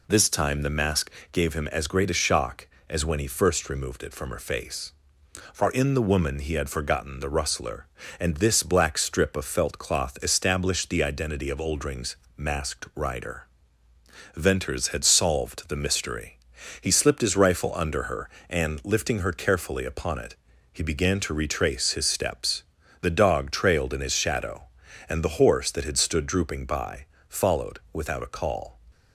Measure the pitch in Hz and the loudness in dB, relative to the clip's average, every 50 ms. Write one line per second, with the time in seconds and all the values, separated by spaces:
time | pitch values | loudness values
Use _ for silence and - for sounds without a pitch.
0 | _ - 98 107 104 - - - 78 73 73 71 71 73 76 76 73 76 76 - | _ 4 4 4 6 4 2 2 2 2 2 0 0 0 0 0 0 0 0 -2
1 | - - - - - _ - 87 85 82 78 82 73 - - 80 76 - - 95 | -4 -4 -12 -20 -20 _ 0 0 0 2 0 -2 -4 -2 -2 -4 -2 0 0 0
2 | 101 92 85 - - - 92 78 67 60 - - - _ _ - _ - - 80 | 2 2 0 0 2 4 2 2 2 0 -6 -14 -20 _ _ -20 _ -6 -4 -2
3 | 76 80 80 73 71 69 - - 98 90 78 - - - 71 67 67 65 64 - | 0 0 -2 -2 -4 -6 0 4 4 4 4 2 -4 -6 -6 -6 -6 -8 -8 -10
4 | - - - - - 64 55 - - - 64 58 57 - - - - - _ _ | -14 -14 -10 -10 -10 -8 -8 -10 -6 -6 -6 -6 -6 -8 -10 -10 -10 -12 _ _
5 | _ _ _ _ - _ _ - - - - - 104 98 - 127 131 139 135 131 | _ _ _ _ -20 _ _ -18 -18 -18 -2 0 0 2 4 2 2 2 2 2
6 | 113 92 98 95 82 69 69 71 69 76 82 76 71 - - 80 73 71 73 64 | 4 4 4 4 4 2 -2 -4 -4 -2 -2 -2 -2 -2 -4 -4 0 0 -2 -2
7 | - 69 67 65 69 69 71 78 78 - - - 60 57 53 - - _ _ - | -2 -8 -10 -8 -6 -2 -2 0 0 0 -4 -4 -6 -8 -10 -10 -16 _ _ -18
8 | - - - - 90 85 78 73 104 113 110 - - 78 90 90 82 78 - - | -16 -16 -8 -2 -2 -2 0 2 2 4 4 2 2 4 4 4 4 4 2 -2
9 | - - - 92 80 - - 73 69 - - - 82 73 - - - - 82 71 | -4 0 2 0 0 2 0 -6 -6 -2 0 0 0 0 -2 -8 -4 -2 -2 -2
10 | 67 67 - - - - - - - 95 92 92 90 92 90 - - - 90 82 | -2 -4 -6 -6 -2 0 0 2 2 2 2 2 2 0 0 0 -2 -2 0 0
11 | 76 71 73 - 78 76 78 71 71 69 69 73 80 80 78 69 69 73 67 62 | 0 0 -2 -4 -4 -6 -4 -4 -4 -4 -4 -4 -2 -4 -4 -4 -4 -6 -8 -6
12 | 62 - - _ _ _ _ - 73 73 71 71 71 - - _ - - _ - | -8 -10 -10 _ _ _ _ -6 -4 -4 -4 -2 -4 -6 -8 _ -14 -14 _ -4
13 | 73 67 64 60 - 58 - - - _ _ _ _ _ _ _ _ _ _ _ | -4 -4 -4 -6 -8 -10 -12 -12 -16 _ _ _ _ _ _ _ _ _ _ _
14 | _ - - - - - - 80 78 95 95 92 - - 65 64 - - - 69 | _ -20 -20 -20 -20 -14 -10 2 4 4 4 4 0 -4 -4 -2 -2 -2 -4 0
15 | - - - - 104 87 78 67 60 60 - - - - 76 71 71 71 - - | 4 4 4 6 4 4 2 2 0 -4 -8 -14 -8 -6 -6 -4 0 0 -2 -2
16 | - - 58 58 - - - _ _ - - - - - - - - 98 90 - | -2 -6 -8 -10 -12 -14 -20 _ _ -20 -20 -18 -16 -16 -16 -4 0 2 2 6
17 | - 147 143 - 123 101 90 95 98 92 87 - - - 92 87 82 78 71 69 | 6 4 4 4 0 2 6 6 6 6 6 4 -2 -4 -2 -2 -2 -2 -2 -4
18 | 64 - 62 - - - - - - - - 87 82 78 78 76 - 101 104 107 | -4 -4 -6 -8 -8 -12 -16 -20 -14 -4 -2 0 0 0 -2 -6 0 0 0 0
19 | - - 120 104 87 92 82 - - - 98 87 - - 69 65 64 64 - - | 2 0 0 0 0 -2 -2 0 2 2 2 2 2 -6 -6 -4 -4 -6 -8 -4
20 | - 87 80 60 58 - - _ _ _ - _ _ _ _ - 78 76 78 71 | -4 -4 -4 -4 -8 -12 -16 _ _ _ -20 _ _ _ _ -6 -4 -4 0 2
21 | 90 92 98 101 - - 78 76 78 73 - - 92 80 57 - - - - - | 2 2 2 2 0 -2 0 -2 0 -2 0 2 2 0 2 0 -2 -2 -2 0
22 | - - - - - - - - - - - - - _ _ _ _ - - _ | 0 -2 0 -2 -4 -6 -6 -4 -4 -4 -4 -4 -8 _ _ _ _ -20 -12 _
23 | - 87 82 78 104 95 80 73 69 69 - - - 98 85 73 65 64 71 69 | -2 0 6 6 6 6 6 4 0 -2 -4 2 4 4 4 4 2 -2 -4 -4
24 | 67 67 - - - 85 71 60 57 53 50 - - - _ - - - - - | -2 -2 -2 0 0 0 -2 -2 -4 -6 -10 -12 -16 -20 _ -20 -20 -20 -20 -20
25 | - - 78 80 80 85 - - 139 113 73 65 - - - - 69 73 71 - | -8 -4 -2 0 0 0 4 6 6 6 6 4 0 -4 -4 -4 -4 -2 0 0
26 | - - - 82 73 73 - 90 82 - 76 69 64 - - 67 57 50 50 - | 0 2 0 -2 0 2 0 0 0 0 -4 -8 -4 -4 -4 -4 -4 -6 -10 -14
27 | - _ _ _ _ _ - - - 95 85 69 58 50 - - - - - 80 | -16 _ _ _ _ _ -2 2 2 2 2 2 -2 -6 -10 -16 -20 -10 -8 -6
28 | 73 - 73 62 60 - - - - 76 55 - - - - - - - - _ | -4 -4 -4 -6 -6 -8 -6 -6 -4 -4 -4 -6 -8 -14 -18 -20 -20 -20 -20 _
29 | _ _ | _ _